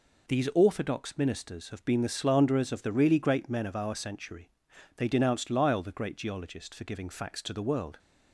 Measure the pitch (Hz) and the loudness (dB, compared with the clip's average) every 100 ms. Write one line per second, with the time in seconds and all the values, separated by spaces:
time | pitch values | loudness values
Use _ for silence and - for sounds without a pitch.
0 | _ _ - 131 131 170 196 - 147 123 | _ _ -2 0 2 6 6 6 -4 -4
1 | - - 139 107 - 87 - - - 123 | -6 -2 0 0 -8 -12 -12 -8 0 2
2 | 120 - 139 135 135 135 127 - 117 107 | 2 0 4 6 6 4 0 -4 -2 2
3 | 151 160 143 135 - 117 107 104 107 104 | 4 4 4 0 -2 -4 -2 -4 -4 -6
4 | 107 101 - 87 82 _ _ - - - | -8 -10 -12 -16 -18 _ _ -20 -20 -4
5 | 117 127 127 117 - 120 151 110 92 - | 0 4 4 2 0 2 2 2 -4 -6
6 | 107 - 110 98 87 - - - 107 98 | -8 -6 -6 -6 -8 -12 -16 -14 -10 -8
7 | 92 - 98 - - 104 107 147 80 - | -8 -8 -10 -8 -8 -4 -2 -2 -4 -12
8 | _ _ _ | _ _ _